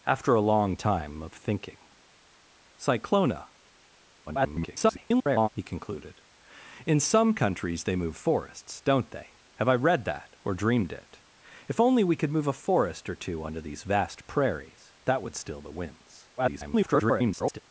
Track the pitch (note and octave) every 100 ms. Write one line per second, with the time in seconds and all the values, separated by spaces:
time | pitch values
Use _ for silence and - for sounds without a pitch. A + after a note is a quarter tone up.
0 | - C3 - A#2 G#2 G#2+ G#2 F2 G#2+ F#2
1 | D2+ D2+ D#2+ - - G#2 - - - -
2 | _ _ _ _ _ _ _ _ - A#2+
3 | - G3+ E3 D2+ - _ _ _ _ _
4 | _ _ - D#3 C#3+ E3 E3 - A3 -
5 | - A#3+ D3 A#2 A2 - - F2 - D#2
6 | D2+ - _ _ - - - - - D3+
7 | - A3 A3+ A3 G#2 F2 F2+ E2+ - F#2
8 | E2+ D#2 - B2+ C#2 - - - - C3+
9 | - D2+ - - _ - A#2 B2+ D3 E3+
10 | F#2 C#2+ - - - F2+ G#2+ A#2+ E2+ -
11 | - - _ _ - - - - A#3+ B3+
12 | F#3 D#3+ D3 D#3 D3 C3 - F3+ F#2+ -
13 | - F2 - E2 D#2 D#2+ D#2 C#2+ F2+ G2+
14 | F2+ - - D3 C3 D2+ C2+ - - -
15 | - C3 G2 - - D2 D2 D2+ E2+ -
16 | - - - - - - - A#3 F#3+ -
17 | G#2+ A2 A#2+ F2 - - _